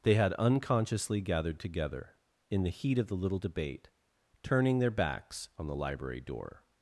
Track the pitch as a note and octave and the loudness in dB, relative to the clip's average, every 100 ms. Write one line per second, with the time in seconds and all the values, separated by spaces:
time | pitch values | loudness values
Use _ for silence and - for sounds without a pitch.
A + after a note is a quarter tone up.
0 | A#2 G#2+ G2 - A#2 C3+ - A#2+ A2 G#2+ | 6 6 4 4 4 4 4 0 2 -2
1 | - G#2 F#2 E2 D#2+ D#2 F2+ E2+ D2+ B1+ | 0 -2 2 0 0 -4 -6 -2 -4 -4
2 | - _ _ _ _ G2 F2+ - C#3 B2 | -12 _ _ _ _ 0 0 -2 0 0
3 | G#2 F#2+ F#2+ F#2 F#2 E2 D2+ C2+ - _ | 0 -2 -2 -2 -2 -4 -4 -6 -16 _
4 | _ _ _ _ - C3 C3 B2+ B2 A2 | _ _ _ _ 0 2 4 4 2 2
5 | E2 C2+ - - - - D#2 C#2+ C#2 C2+ | -2 -2 -10 -14 -14 -8 -6 -4 -4 -4
6 | C2 B1+ B1+ A#1+ G1+ - _ _ | -6 -8 -8 -10 -10 -16 _ _